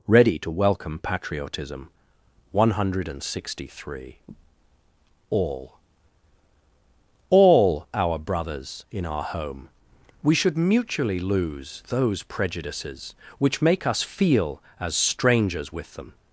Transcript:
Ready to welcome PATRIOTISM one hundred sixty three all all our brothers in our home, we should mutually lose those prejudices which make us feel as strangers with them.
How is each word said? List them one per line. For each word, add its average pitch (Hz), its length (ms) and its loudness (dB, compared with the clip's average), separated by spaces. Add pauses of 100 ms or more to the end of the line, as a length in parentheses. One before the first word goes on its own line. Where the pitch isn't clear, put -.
Ready 110 320 6
to 85 120 -6
welcome 87 520 0
PATRIOTISM 71 840 -8 (640)
one 110 200 4
hundred 92 520 -4
sixty - 480 -10
three 65 460 -14 (1120)
all 73 500 -4 (1500)
all 139 640 6
our 87 240 0
brothers 78 760 -6
in 95 140 -6
our 78 160 -4
home, 71 480 -8 (540)
we 151 120 4
should 160 220 0
mutually 165 640 0
lose 87 680 -2
those 120 340 0
prejudices 73 920 -8 (260)
which 135 220 0
make 165 240 2
us 120 160 0
feel 104 600 0 (160)
as 85 160 -4
strangers 101 760 0
with 82 220 -10
them. 65 180 -14 (200)